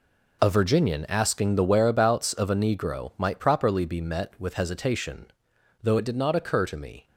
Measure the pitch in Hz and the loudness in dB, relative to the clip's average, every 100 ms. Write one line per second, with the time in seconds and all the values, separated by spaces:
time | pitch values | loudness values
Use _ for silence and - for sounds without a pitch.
0 | _ _ _ _ 104 101 92 156 131 76 | _ _ _ _ 2 4 4 2 2 -2
1 | 76 104 107 - 101 98 92 101 113 117 | -4 -2 -2 0 0 2 4 4 4 4
2 | 113 117 - - 98 101 107 101 87 67 | 2 2 -2 -4 -2 0 0 -2 -4 -6
3 | 62 - 113 76 143 151 120 95 85 85 | -10 -4 -4 0 0 2 2 0 -2 -4
4 | 82 82 101 - 90 - 87 90 131 113 | -4 -4 -6 -6 -6 -4 -4 -4 -4 -4
5 | - - - _ _ _ _ _ 113 110 | -6 -12 -20 _ _ _ _ _ 0 0
6 | 113 120 139 165 - 120 92 78 67 53 | 0 -2 0 -2 0 -2 -2 -6 -12 -16
7 | _ | _